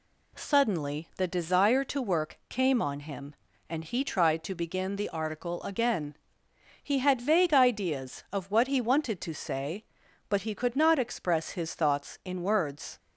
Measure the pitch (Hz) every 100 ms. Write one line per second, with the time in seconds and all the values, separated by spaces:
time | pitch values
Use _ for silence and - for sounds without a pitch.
0 | _ _ _ - - 285 247 175 143 147
1 | 170 - 180 180 165 180 202 262 269 285
2 | 220 170 156 - _ - 262 254 151 143
3 | 147 131 143 - _ _ _ 160 160 240
4 | 269 - 165 160 - 170 165 185 190 202
5 | 208 165 156 156 170 175 202 196 240 185
6 | 147 - _ _ _ _ _ - - 277
7 | 269 254 240 330 359 277 254 214 185 139
8 | 131 - - 202 175 208 254 269 226 277
9 | 294 196 - 131 - 135 139 196 _ _
10 | _ _ _ 196 226 202 247 247 320 311
11 | 233 - - 160 - - 165 - 151 143
12 | - - 185 180 180 214 151 143 - -
13 | _